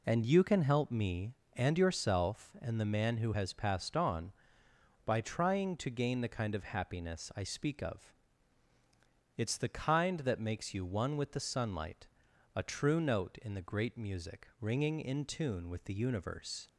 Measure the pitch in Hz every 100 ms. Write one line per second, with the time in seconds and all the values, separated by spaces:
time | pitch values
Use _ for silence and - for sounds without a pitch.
0 | - 117 113 165 190 202 139 147 139 117
1 | 101 87 104 - _ - 127 160 185 -
2 | - 92 87 107 - - 123 113 107 104
3 | 113 117 113 104 95 - 104 92 - 151
4 | 170 82 87 - - - - _ _ _
5 | - 113 - - 175 196 190 175 139 120
6 | 120 127 120 - 107 101 - 101 87 87
7 | 85 82 - - 95 - 147 135 85 -
8 | - _ _ _ _ _ _ _ _ _
9 | _ _ _ - 117 - 123 - - 160
10 | 180 180 127 - 110 110 - 98 90 101
11 | 127 147 143 139 - 135 117 87 80 -
12 | - _ _ _ _ 104 - - 143 165
13 | 156 107 90 - 110 98 87 104 120 -
14 | 104 95 82 - - _ 107 127 151 156
15 | 127 139 143 - 151 92 85 87 - 98
16 | 123 113 85 82 - - -